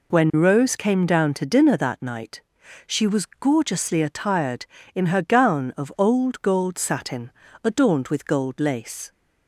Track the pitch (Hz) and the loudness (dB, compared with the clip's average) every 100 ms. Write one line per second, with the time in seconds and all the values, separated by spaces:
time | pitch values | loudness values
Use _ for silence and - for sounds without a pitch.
0 | _ 170 160 156 180 208 254 - 208 190 | _ 2 2 4 4 4 2 0 -2 0
1 | 175 170 151 143 139 240 302 185 135 - | 2 2 2 -2 0 4 4 2 -2 -4
2 | 127 117 113 - _ _ - - - - | -8 -8 -12 -18 _ _ -20 -20 -10 -2
3 | 214 208 - _ 269 302 - 175 - 165 | 0 0 -4 _ 2 2 0 -4 -2 -2
4 | 151 - 208 190 135 123 - - - 190 | -2 -4 -2 0 -2 -6 -12 -20 -10 -2
5 | 180 196 165 240 254 151 127 - 135 - | 0 0 2 4 4 2 -4 -6 -10 0
6 | 202 254 254 - 202 190 185 185 - 147 | 2 2 -2 -2 -2 0 -2 -6 -4 -4
7 | - 123 120 _ - - 226 220 254 151 | -6 -10 -12 _ -20 -6 -4 2 2 2
8 | 127 143 - 143 131 127 151 123 - - | -2 -6 -2 -2 -2 -2 -2 -2 -10 -16
9 | - _ _ _ | -16 _ _ _